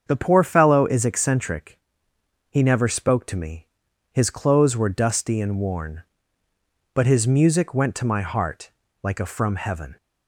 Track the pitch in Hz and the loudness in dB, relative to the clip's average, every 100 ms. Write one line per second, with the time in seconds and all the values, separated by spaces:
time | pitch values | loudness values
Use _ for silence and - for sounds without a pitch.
0 | - 143 - 185 175 170 156 143 135 127 | -2 -4 4 2 4 4 6 4 2 0
1 | 117 - - 131 - 78 - _ _ _ | -2 -2 -2 -2 -2 -8 -10 _ _ _
2 | _ _ _ _ _ 143 131 123 117 - | _ _ _ _ _ 0 2 2 0 -2
3 | - 127 - 92 78 80 _ _ _ _ | 0 -2 -2 -8 -8 -12 _ _ _ _
4 | _ - 117 - 143 143 147 117 107 92 | _ -2 -2 -2 2 4 4 2 -2 0
5 | 113 - - 113 101 98 98 90 78 80 | -2 -2 -4 -4 -2 -2 -4 -6 -8 -12
6 | _ _ _ _ _ _ _ _ _ - | _ _ _ _ _ _ _ _ _ -2
7 | 123 131 113 135 165 165 170 127 135 - | 2 2 2 4 4 2 -2 -2 -4 -4
8 | 123 104 85 110 85 - - _ _ _ | -2 -2 -2 -4 -4 -6 -20 _ _ _
9 | 101 92 92 - 110 95 107 85 73 76 | -6 -6 -8 -4 -4 -2 -6 -8 -12 -18
10 | _ _ | _ _